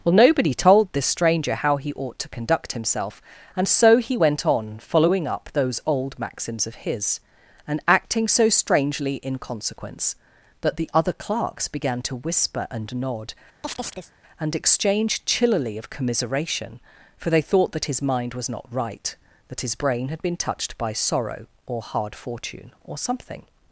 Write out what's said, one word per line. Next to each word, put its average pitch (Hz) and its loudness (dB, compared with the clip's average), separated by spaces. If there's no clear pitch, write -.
Well, 175 4
nobody 226 6
told 202 6
this 139 -2
stranger 165 2
how 143 2
he 139 -6
ought 127 -6
to - -8
conduct 117 -2
himself, 110 -4
and 185 0
so 226 8
he 247 -2
went 156 2
on 110 0
following 170 2
up 104 -6
those 127 0
old 135 -2
maxims 113 -6
of - -12
his, 117 -4
and 151 -2
acting 220 2
so 226 4
strangely 139 0
in 131 -4
consequence, - -8
that - 0
the 165 -4
other 160 2
clerks - -4
began 127 -4
to - -6
whisper 131 -2
and 113 -6
nod, 123 -6
and 156 -2
exchange 208 2
chillily 156 2
of 110 -10
commiseration, 123 -4
for - -2
they 160 6
thought 185 2
that 156 -4
his 139 -2
mind 123 0
was 127 -6
not - -8
right, 117 -6
that - -8
his 123 -4
brain 131 0
had 156 -6
been 175 -2
touched - -4
by 113 -2
sorrow, 110 -2
or 120 -4
hard 107 -4
fortune, - -10
or 147 -10
something. - -6